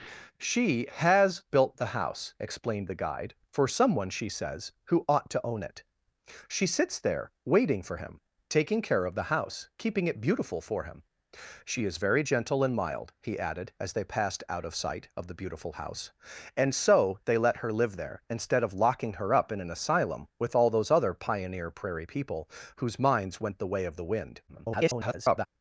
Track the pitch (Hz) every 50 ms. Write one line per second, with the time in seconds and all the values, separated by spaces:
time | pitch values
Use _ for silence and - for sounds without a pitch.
0 | - - - - - - _ _ - - - 240 247 202 131 117 120 - - -
1 | 156 170 185 202 196 190 175 - _ _ - 135 131 - _ - 123 107 - 117
2 | 90 64 - - - - _ _ - - - - - 120 110 101 98 82 95 -
3 | 92 80 71 - 87 113 - _ _ _ - - 139 131 - - 247 269 175 107
4 | 95 95 - - 120 98 - - 90 71 71 - - - _ _ _ - 170 165
5 | - - 143 139 - - - 139 - 117 117 107 85 - - - - _ _ _
6 | _ _ _ _ _ - - - - _ - - 196 - - - 370 359 - -
7 | - 101 82 67 55 - _ _ _ 123 147 214 262 175 120 95 90 - 87 80
8 | 80 - - - _ _ _ _ _ _ - 151 156 - 214 226 - - 123 98
9 | 90 90 90 104 90 - 156 156 110 - - - - _ _ - - 226 214 202
10 | 175 170 - 113 104 143 226 - - - - 82 - - 110 92 80 71 - -
11 | _ _ _ _ _ _ - - - - - - - - - 127 110 98 85 -
12 | 104 98 110 143 151 135 143 120 110 - 143 135 135 131 123 107 92 78 71 55
13 | - - _ _ - 120 101 87 92 82 80 85 95 - _ _ 98 92 - 113
14 | 95 - - 110 104 98 - - - - 90 87 85 82 - - - 71 76 82
15 | - _ _ - 87 87 90 - 95 90 82 - - 87 - - 73 - - -
16 | - - _ _ - - - - - - _ - 131 139 127 - - - 208 165
17 | 107 95 95 - _ - 117 113 113 120 - - - 113 107 110 117 110 95 85
18 | 78 76 - - _ _ 117 113 - - 135 123 113 101 95 95 110 120 131 -
19 | - 113 95 - 104 98 127 127 - - 110 98 90 85 82 - - - 156 180
20 | 139 90 71 62 73 - _ _ 120 117 - 123 120 117 107 110 107 - 151 170
21 | 127 95 87 _ - - 110 101 92 92 92 90 85 85 - - - 98 87 80
22 | 82 - - 143 139 - - 80 76 _ - - - - - - 131 120 107 -
23 | 127 139 131 110 98 92 90 - 110 104 92 _ 104 90 98 98 92 87 76 82
24 | 85 82 107 107 80 62 58 - _ _ - - - 113 113 - - - 127 120
25 | 107 120 - - - 127 95 107 98 _ _ _